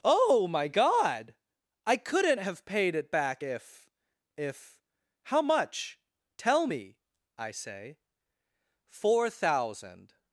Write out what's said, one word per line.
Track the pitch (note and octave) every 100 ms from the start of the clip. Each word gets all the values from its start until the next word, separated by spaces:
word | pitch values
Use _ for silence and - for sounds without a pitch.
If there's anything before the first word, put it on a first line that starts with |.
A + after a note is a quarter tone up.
"Oh, | G#3+ F#4 A#4+ B3 F3+
my | D#3+ D3
God! | F#3 C#4 A#4+ F#3+ A#2+ A2+ _ _ _ _ _
I | - B3+
couldn't | - F4 F#4 B3+
have | F#3+ F3
paid | - G#3 F#3+
it | D#3+ C#3+
back | D#3+ C#3 C3
if | C#3 A#2+ - - _ _ _ _ _ -
if" | C#3+ C3 - _ _ _ _ _
"How | - C#4+
much? | D4 D#4 E3 - - - _ _ _ -
Tell | A3+ D4 D4+
me, | C#3+ F#2+ A2+ _ _ _ -
I | A2
say!" | G#2+ A#2 G2 A2 D3+ _ _ _ _ _ _ _ _ _
"Four | - G#3 A#3 A#3
thousand!" | - F3+ C#3+ A#2 G#2 F#2+ F#2 F#2+ _ _